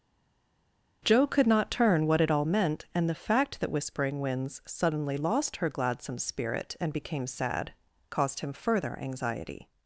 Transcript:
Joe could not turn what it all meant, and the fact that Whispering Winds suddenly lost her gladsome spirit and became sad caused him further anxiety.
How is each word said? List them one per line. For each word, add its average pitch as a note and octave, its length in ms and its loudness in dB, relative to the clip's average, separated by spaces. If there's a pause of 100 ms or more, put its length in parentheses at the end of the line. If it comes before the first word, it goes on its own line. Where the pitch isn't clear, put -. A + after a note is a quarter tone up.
(1040)
Joe B3+ 240 6
could B3 220 4
not G#3+ 240 2
turn F3+ 340 4
what D#3+ 160 4
it D#3 80 2
all D3 160 2
meant, E3 480 0
and E3+ 160 2
the D#3+ 60 -2
fact C4 440 0
that - 120 -2
Whispering C#3+ 480 -2
Winds C3 460 -2
suddenly D3+ 520 -2
lost F#3+ 380 0
her D#3+ 140 -2
gladsome B2 500 -2
spirit - 600 -6
and D#3 140 -2
became C#3+ 320 -4
sad - 480 -4 (380)
caused C#3 300 -2
him C#3 120 -6
further G#3 460 -2
anxiety. A#2+ 680 -6 (180)